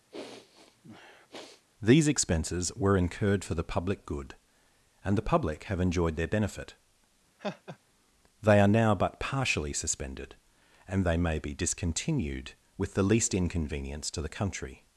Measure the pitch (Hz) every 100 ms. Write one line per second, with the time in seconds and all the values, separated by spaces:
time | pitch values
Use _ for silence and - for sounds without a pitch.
0 | _ - - - - - - _ - 104
1 | - - _ - - - _ _ 101 151
2 | 151 143 - 82 78 87 87 - 98 95
3 | 90 - 101 98 - 80 - 101 87 101
4 | - 73 69 - _ _ _ _ _ _
5 | - 101 - 170 92 76 - 92 90 87
6 | 82 80 82 107 101 - 73 - _ _
7 | _ _ _ _ - - - - _ _
8 | _ _ _ _ 107 104 101 113 113 95
9 | 92 - - 135 127 98 73 - 80 -
10 | 69 65 64 - _ _ _ _ - 98
11 | 87 82 85 78 76 71 87 - 85 -
12 | - 151 76 65 69 - _ - 98 -
13 | 98 110 - 98 87 87 73 71 67 73
14 | - - 73 - 98 - 67 65 _